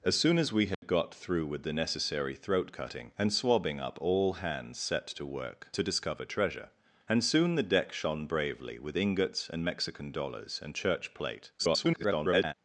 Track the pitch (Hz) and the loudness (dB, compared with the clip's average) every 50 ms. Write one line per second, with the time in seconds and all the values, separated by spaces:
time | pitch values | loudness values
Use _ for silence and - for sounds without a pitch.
0 | - 147 143 - - 156 170 170 156 123 110 107 104 95 98 - - - 90 85 | 2 2 2 4 4 4 4 4 2 2 2 2 2 2 0 -6 -2 2 2 2
1 | - - - - - - 90 85 80 73 73 71 69 80 76 80 80 - - 73 | 2 0 -8 -16 -4 -2 0 0 0 -2 -4 -4 -4 -2 -2 0 0 -2 -2 -4
2 | - - 80 73 69 67 67 - - - 95 92 - - - - 65 60 - 64 | -2 -2 -2 -2 -2 -4 -6 -8 -2 0 0 0 0 -2 -6 -10 -8 -8 -8 -10
3 | 60 60 _ - 104 107 104 - - 123 120 107 82 80 73 71 67 62 - - | -12 -12 _ 0 2 2 2 2 4 4 4 4 4 0 -2 -2 -6 -6 -6 -2
4 | - 87 92 95 98 95 92 90 92 82 76 65 60 58 64 - - - 87 76 | 0 2 4 4 4 2 0 0 -4 -4 -4 -4 -6 -10 -10 -8 -4 -2 -2 -2
5 | - - - - 73 69 69 67 64 57 50 _ - - - - 87 90 87 - | -2 -6 -10 -10 -8 -6 -6 -6 -6 -8 -10 _ -18 -8 -4 -2 -2 0 -2 -2
6 | - 80 76 - 67 - - 104 101 85 69 62 - - _ _ _ _ _ _ | -2 -4 -6 -6 -8 -6 0 0 0 0 0 -6 -12 -14 _ _ _ _ _ _
7 | _ - 110 120 117 - - 156 170 175 170 156 113 87 95 92 - - - - | _ 2 2 4 4 4 4 4 4 4 2 0 2 4 4 4 4 2 -6 -2
8 | - 80 78 78 76 73 80 78 73 73 62 - 64 60 58 58 67 76 73 87 | -2 -2 0 -2 -2 -2 0 0 0 0 -4 -6 -10 -12 -12 -8 -8 -2 0 2
9 | 98 101 95 92 95 92 - - - - - 82 85 87 - - - - - - | 2 4 4 2 2 0 0 -6 -8 -6 -4 -2 -2 -2 -2 -2 -6 -8 -6 -10
10 | 71 71 67 78 71 69 60 53 53 - - - - 73 73 - - 98 85 - | -12 -8 -4 -4 -4 -4 -6 -10 -12 -12 -12 -10 -10 -8 -10 -2 0 0 0 0
11 | - - _ - 76 65 57 - - - _ - - 85 80 - - 165 165 - | -2 -12 _ -6 -6 -6 -6 -8 -14 -20 _ -2 2 2 2 4 4 2 2 2
12 | - 104 87 78 76 92 87 95 98 80 73 _ | 2 0 2 2 4 4 4 4 4 2 -4 _